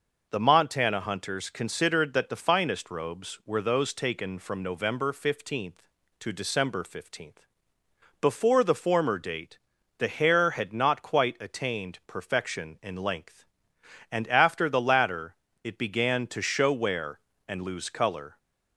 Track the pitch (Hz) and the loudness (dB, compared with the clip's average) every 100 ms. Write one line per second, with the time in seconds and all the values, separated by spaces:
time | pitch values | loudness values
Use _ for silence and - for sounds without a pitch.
0 | _ _ _ 107 120 156 151 139 117 101 | _ _ _ 0 6 6 4 0 0 0
1 | 98 98 - 95 - - 113 - 165 165 | -4 -6 -6 -8 -8 -6 -6 0 2 2
2 | 147 131 - 117 - 180 165 92 - 85 | 2 0 -2 -4 2 2 2 -4 -6 -6
3 | 82 87 92 - - 110 104 127 135 - | -6 -8 -12 -14 -4 -2 0 0 -2 -4
4 | 131 117 95 92 - 98 92 87 104 123 | -4 -4 -6 -8 -8 -6 -4 -2 -2 0
5 | 139 135 147 143 - 139 92 - _ _ | -4 -2 -4 -4 -6 -8 -8 -14 _ _
6 | _ _ 113 95 - 143 135 101 85 85 | _ _ -8 -6 -2 0 0 -2 -8 -12
7 | - - 76 _ _ _ _ _ _ _ | -14 -18 -18 _ _ _ _ _ _ _
8 | _ _ 147 - 226 254 190 147 175 175 | _ _ 0 2 4 6 4 2 4 4
9 | 147 98 90 80 82 - _ _ _ _ | 4 0 -4 -8 -10 -20 _ _ _ _
10 | 113 - 156 170 170 - 98 110 135 147 | -4 2 4 4 2 0 -6 0 2 2
11 | - 151 123 - 104 - 131 113 92 87 | 2 2 2 -2 -14 -6 -4 -4 -6 -12
12 | - 95 - 127 - - 78 78 - 92 | -10 -12 0 -2 0 -8 -8 -12 -10 -6
13 | 98 87 - - _ _ _ _ - - | -4 -6 -10 -20 _ _ _ _ -20 -20
14 | - 113 113 123 165 - 165 131 123 131 | -8 -6 2 6 6 4 0 2 4 4
15 | 117 87 80 _ _ _ 117 101 113 113 | 4 -2 -10 _ _ _ -12 -6 -4 0
16 | 120 127 117 110 - - 139 135 110 87 | 0 0 -4 -6 -4 2 2 2 0 0
17 | 76 73 _ _ - 95 92 90 - - | -6 -12 _ _ -10 -8 -6 -8 -10 -2
18 | 117 80 73 _ _ _ _ | -2 -2 -14 _ _ _ _